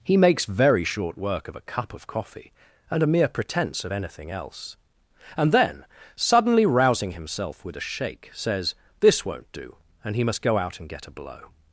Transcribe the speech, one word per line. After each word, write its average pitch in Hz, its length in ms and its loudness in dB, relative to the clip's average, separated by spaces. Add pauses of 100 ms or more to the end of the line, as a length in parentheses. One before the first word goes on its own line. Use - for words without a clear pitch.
He 190 140 4
makes 180 280 4
very 107 380 4
short 85 340 -4
work 92 300 -4
of - 80 -14
a - 60 -14
cup - 320 -8
of - 140 -16
coffee, - 440 -10 (380)
and 165 140 0
a 147 40 2
mere 160 200 4
pretence - 580 -4
of 92 80 -6
anything 87 400 -8
else; - 460 -12 (600)
and 151 160 2
then, - 320 2 (300)
suddenly 233 500 4
rousing 123 480 4
himself 82 520 -10
with 82 120 -10
a - 40 -10
shake, - 520 -8
says 95 420 -4 (260)
this - 240 6
won't 71 280 -8
do, 64 240 -14 (260)
and 104 120 -6
he 120 80 0
must 117 200 -2
go 113 140 2
out 90 220 -4
and 80 100 -14
get 78 180 -12
a 76 40 -16
blow. 69 400 -16 (220)